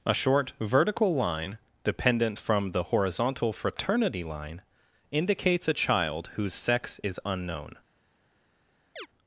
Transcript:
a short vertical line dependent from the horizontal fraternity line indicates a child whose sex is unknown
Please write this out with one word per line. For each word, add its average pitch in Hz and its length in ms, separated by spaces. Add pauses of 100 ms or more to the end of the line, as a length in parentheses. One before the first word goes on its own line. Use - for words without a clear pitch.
a 107 100
short 135 480
vertical 170 520
line 92 460 (240)
dependent 113 560
from 101 360
the 90 120
horizontal 117 680
fraternity 127 720
line 78 380 (500)
indicates 180 560
a 156 60
child 82 640
whose 104 200
sex - 480
is 95 220
unknown 90 520 (1500)